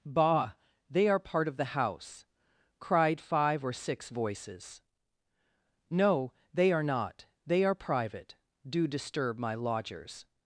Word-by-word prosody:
"Bah! 155 Hz, +2 st, +3 dB, 0.4 s
they 195 Hz, +4 st, +4 dB
are 195 Hz, -1 st, +4 dB
part 160 Hz, -4 st, -1 dB
of 145 Hz, -4 st, -5 dB
the 145 Hz, -4 st, -3 dB
house," -, -, -3 dB, 0.5 s
cried 160 Hz, -2 st, +3 dB
five 150 Hz, -2 st, +1 dB
or 130 Hz, -, -2 dB
six -, -, -6 dB
voices. 115 Hz, -4 st, -7 dB, 1.1 s
"No, 175 Hz, -7 st, +3 dB, 0.2 s
they 180 Hz, +1 st, +5 dB
are 160 Hz, -3 st, +2 dB
not; 125 Hz, -, -3 dB, 0.2 s
they 175 Hz, +2 st, +3 dB
are 195 Hz, 0 st, +3 dB
private; 120 Hz, -, -4 dB, 0.3 s
do 165 Hz, +4 st, +1 dB
disturb 140 Hz, -4 st, -3 dB
my 115 Hz, -2 st, -3 dB
lodgers." 115 Hz, -2 st, -6 dB
150 Hz, 130 wpm, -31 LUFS, 125-170 Hz, 1.1 s, they